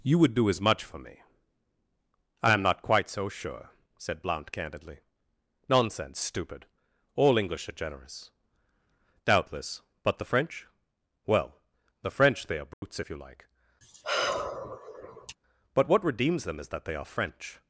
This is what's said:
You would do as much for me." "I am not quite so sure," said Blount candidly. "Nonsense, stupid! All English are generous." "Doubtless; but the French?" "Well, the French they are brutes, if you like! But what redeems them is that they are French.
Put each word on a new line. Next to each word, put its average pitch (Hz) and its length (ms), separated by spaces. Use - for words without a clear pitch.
You 143 140
would 151 160
do 113 160
as 90 100
much 107 240
for - 140
me." 64 240
"I 113 120
am 101 100
not 92 180
quite 107 260
so 101 220
sure," - 400
said 82 240
Blount 82 280
candidly. 78 500
"Nonsense, 110 500
stupid! - 500
All 135 200
English 87 320
are 80 120
generous." 71 500
"Doubtless; - 580
but - 140
the - 120
French?" - 380
"Well, 85 340
the 95 120
French 135 320
they 76 140
are 73 100
brutes, - 300
if - 100
you 80 80
like! 67 320
But 135 120
what 185 180
redeems 139 400
them 80 140
is 73 100
that - 180
they 80 80
are 71 100
French. - 540